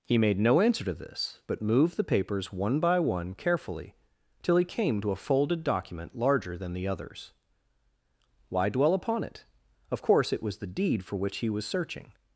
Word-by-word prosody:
He 120 - +3
made 105 -3 +3
no 120 +8 +6
answer 230 +4 +3
to 95 - -2
this, - - -6
but - - -4
moved 130 +11 +3
the 210 - +1
papers 100 0 -1
one 100 +10 0
by 175 +2 +4
one 90 - -1
carefully 100 - -3 0.5
till 175 - +4
he 175 - +5
came 175 - -1
to 100 0 -2
a 95 - -1
folded 145 - +1
document 90 +1 -3
larger 120 -8 +1
than 90 -1 -7
the 90 +1 -4
others. 95 -2 -7 1.2
Why 95 +2 +1
dwell 145 - +3
upon 225 +3 -1
it? - - -13 0.5
Of - - -3
course - - +4
it - - -1
was 105 -2 -4
the 100 - -7
deed 110 - -1
for 100 - -5
which 100 +1 -3
he 115 -2 -1
was 105 0 -3
searching. 180 -3 -5
110 Hz, 195 wpm, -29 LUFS, -, 1.2 s, no